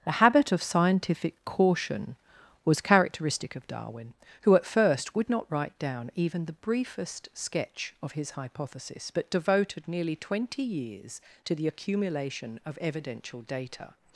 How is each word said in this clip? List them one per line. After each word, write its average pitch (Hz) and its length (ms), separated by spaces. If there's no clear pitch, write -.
The 165 100
habit 240 380
of 175 120
scientific 175 800
caution 165 720
was 156 160
characteristic - 720
of - 140
Darwin, 117 460
who 196 120
at - 80
first 190 500
would 226 140
not 233 240
write 147 260
down 123 380
"even 170 300
the 156 80
briefest - 800
sketch" - 680
of - 120
his 147 160
hypothesis, - 800
but - 200
devoted 190 600
nearly 165 260
twenty 240 480
years 117 580
to 170 120
the 156 120
accumulation 147 1000
of 151 160
evidential 127 580
data. 131 540